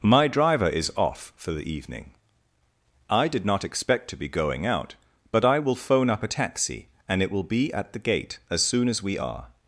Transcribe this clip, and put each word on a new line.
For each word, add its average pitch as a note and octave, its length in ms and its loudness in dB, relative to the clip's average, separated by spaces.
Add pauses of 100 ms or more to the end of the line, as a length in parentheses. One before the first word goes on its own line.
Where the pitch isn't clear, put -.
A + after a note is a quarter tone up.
"My C3 240 6
driver C#3+ 400 2
is D#2+ 300 0
off - 380 -2
for - 160 -8
the D2+ 180 -6
evening D2 420 -10 (960)
I A#2 200 2
did B2+ 180 -2
not G2+ 180 0
expect - 460 -2
to - 80 -12
be D2 100 -6
going D2+ 380 -2
out G#2+ 300 -4 (360)
but A2+ 140 2
I C3+ 140 4
will C3+ 160 0
'phone C3 340 2
up G#2+ 140 0
a A2+ 40 -6
taxi - 640 -6 (200)
and F#2+ 120 2
it F#2+ 100 2
will G2 120 0
be A#2+ 300 0
at - 200 -6
the A#2 60 -10
gate - 400 -2 (100)
as F2 160 0
soon B2 220 2
as A2+ 160 -2
we G2 160 -2
are." A#1+ 300 -8 (200)